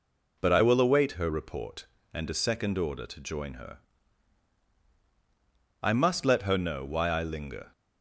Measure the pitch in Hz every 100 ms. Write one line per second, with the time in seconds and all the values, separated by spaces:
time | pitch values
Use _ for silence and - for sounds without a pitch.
0 | _ _ _ _ 90 87 117 123 127 143
1 | 143 90 82 78 - 69 55 - - _
2 | _ 80 78 78 - 113 104 92 80 65
3 | 60 - 69 76 71 62 50 - _ _
4 | _ _ _ _ _ _ _ _ _ _
5 | _ _ _ _ _ _ _ _ 92 113
6 | 170 175 131 123 95 95 87 71 69 82
7 | 85 82 82 78 73 55 - _ _ _